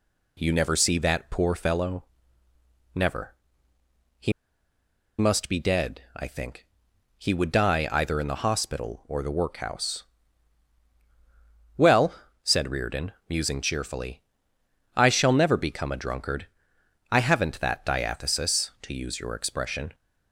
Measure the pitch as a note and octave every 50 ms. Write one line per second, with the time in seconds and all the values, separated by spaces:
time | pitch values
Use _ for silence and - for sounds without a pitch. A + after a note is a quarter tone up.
0 | _ _ _ _ _ _ _ - D#2+ D#2+ E2 E2 D#2+ D#2+ D#2+ D#2 - - E2+ E2+
1 | D#2+ E2 E2 - - - - - F2+ F2 F2 - - E2 E2+ F2 F2+ F2+ F#2 F2+
2 | - _ _ _ _ _ _ _ _ _ _ _ _ _ _ _ _ _ _ F#2
3 | F#2 E2+ - A1 G#1 - _ _ _ _ _ _ _ _ _ _ _ _ _ _
4 | _ _ _ _ - - G#2+ _ _ _ _ _ _ _ _ _ _ _ _ _
5 | _ _ _ - G#2+ G#2+ G2+ - - - F#2+ E2 D2+ F#2+ F#2 F2+ D2+ A#1+ - -
6 | - _ _ - - - - - B1+ B1 - - _ _ _ _ _ _ _ _
7 | _ _ _ _ - G#2 F#2+ E2+ F2+ E2 - A2 G#2 G2+ E2 D#2+ D2+ - - D2+
8 | D#2 D2 D#2 D2+ D2 C#2+ C#2 - - A2 A2 A2 - - D#2 C2+ A#1 A1+ A1 -
9 | _ - - C#2+ C#2 C#2+ D2 E2 F2 D2 - - - G#1+ - - - - - -
10 | - _ _ _ _ _ _ _ _ _ _ _ _ _ _ _ _ _ _ _
11 | _ _ _ _ - _ _ - - - _ _ _ _ _ - D3+ E3+ B2+ A2
12 | - - - - - _ _ _ _ - - E2 C#2 B1+ C2+ C2+ B1 A#1+ B1+ C2+
13 | D#2+ F2+ - _ _ _ E2 E2 D#2 - C#2+ C#2 - - D#2+ D2 C#2 - C2+ C2
14 | B1 B1+ B1 _ _ _ _ _ _ _ _ _ _ _ _ _ _ _ _ -
15 | B2 B2+ B2 - - C3 B2+ C#3 E3 D#3+ B2 F2 E2 D2+ - - - C#2 C#2 C2
16 | - B1+ B1 C2+ - C#2 C#2 D2 - _ _ _ _ _ _ _ _ _ _ _
17 | _ _ - B2 A#2 C3 E3 C3 G2 D#2+ - - - B1+ A1 - - - C2+ B1+
18 | A#1+ A1+ A#1 - - - - - D#2 - - - - - _ _ - - C#2 C2
19 | B1 B1 - - - A#1+ A#1 A#1 - - _ C#2 B1+ - - C#2+ C#2+ D2+ - _
20 | _ _ _ _ _ _